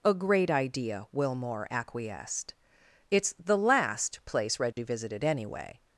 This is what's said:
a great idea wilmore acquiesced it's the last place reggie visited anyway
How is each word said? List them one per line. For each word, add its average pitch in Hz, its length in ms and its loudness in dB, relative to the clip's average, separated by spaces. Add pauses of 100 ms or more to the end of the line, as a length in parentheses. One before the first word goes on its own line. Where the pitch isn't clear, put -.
a 208 120 6
great 190 340 4
idea 127 640 0
wilmore 127 580 -2
acquiesced 117 840 -6 (560)
it's 202 240 2
the 196 240 2
last 202 680 0
place 113 360 0
reggie 120 240 -2
visited 113 400 -4
anyway 107 560 -4 (160)